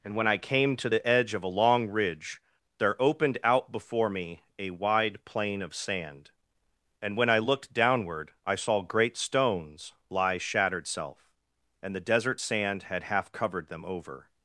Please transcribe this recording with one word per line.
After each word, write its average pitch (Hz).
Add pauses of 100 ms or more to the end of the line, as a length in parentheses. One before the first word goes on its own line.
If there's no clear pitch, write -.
And 104
when 110
I 104
came 135
to 123
the 110
edge 120
of 95
a 95
long 113
ridge 98 (380)
there 104
opened 147
out 123
before 113
me 87 (180)
a 95
wide 104
plain 101
of 85
sand. 76 (720)
And 101
when 120
I 110
looked 135
downward 107 (140)
I 98
saw 104
great 110
stones 92 (160)
lie 92
shattered; 90
self - (500)
and 98
the 92
desert 113
sand 101
had 90
half -
covered 92
them 85
over. 82 (160)